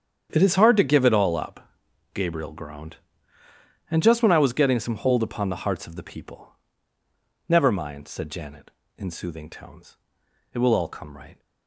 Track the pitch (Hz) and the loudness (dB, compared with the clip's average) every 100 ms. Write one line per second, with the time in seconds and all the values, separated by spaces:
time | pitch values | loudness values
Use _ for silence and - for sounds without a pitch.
0 | _ _ _ 151 185 185 226 208 139 143 | _ _ _ 2 2 6 6 6 4 4
1 | 123 110 95 82 - - - _ _ _ | 4 4 2 0 -6 -12 -20 _ _ _
2 | _ - 90 80 76 78 76 76 78 - | _ -4 -4 -4 -8 -10 -12 -10 -14 -16
3 | _ _ _ _ _ _ _ _ _ 160 | _ _ _ _ _ _ _ _ _ 2
4 | 208 233 220 165 135 123 135 123 120 110 | 4 4 4 4 4 2 2 2 -2 -2
5 | 131 123 110 - 98 90 104 92 - 85 | 2 2 0 -2 -4 -2 -2 -4 -6 -12
6 | - - - - - _ _ _ _ _ | -12 -14 -14 -18 -20 _ _ _ _ _
7 | _ _ _ _ - 165 139 98 76 71 | _ _ _ _ 2 4 4 0 -6 -10
8 | 73 - 78 87 73 73 - _ _ _ | -12 -10 -8 -8 -10 -14 -20 _ _ _
9 | 95 85 87 78 78 - - 78 - _ | -8 -6 -8 -8 -14 -14 -16 -18 -20 _
10 | _ _ _ _ _ 123 123 104 82 - | _ _ _ _ _ 0 2 2 0 -8
11 | 76 71 71 82 _ _ | -14 -14 -18 -20 _ _